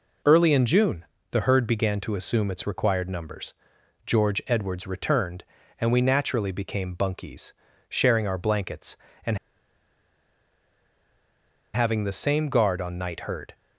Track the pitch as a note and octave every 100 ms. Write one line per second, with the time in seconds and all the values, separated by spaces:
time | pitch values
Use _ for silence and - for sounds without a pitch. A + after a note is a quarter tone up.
0 | _ _ D3 E3 E3+ C#3 A#2+ F3 G#3 F2
1 | - _ _ A2+ A2+ C3 A2+ A2 G#2+ G#2
2 | - G2+ - A#2 G2+ F#2 - - G#2 F#2+
3 | F#2 F2+ D#2 - - _ _ _ _ _
4 | - A2+ G#2+ G2+ - A#2 G2 F2+ F#2 F#2
5 | - C#3 F#2 F2+ - _ _ _ A#2 B2
6 | B2+ C3+ - A#2+ G2 F#2 G2 G2+ F#2 F2
7 | G2 F#2+ D#2+ B1+ - _ _ _ _ -
8 | C3 A2+ G#2 F#2 G#2 G#2 F#2+ D#2 - -
9 | - _ - G#2+ _ _ _ _ _ _
10 | _ _ _ _ _ _ _ _ _ _
11 | _ _ _ _ _ _ _ B2 A#2 A2+
12 | G2+ - - D3 D3+ B2 G#2 F2+ F2+ F2
13 | F2+ E2+ - E2+ D2+ - _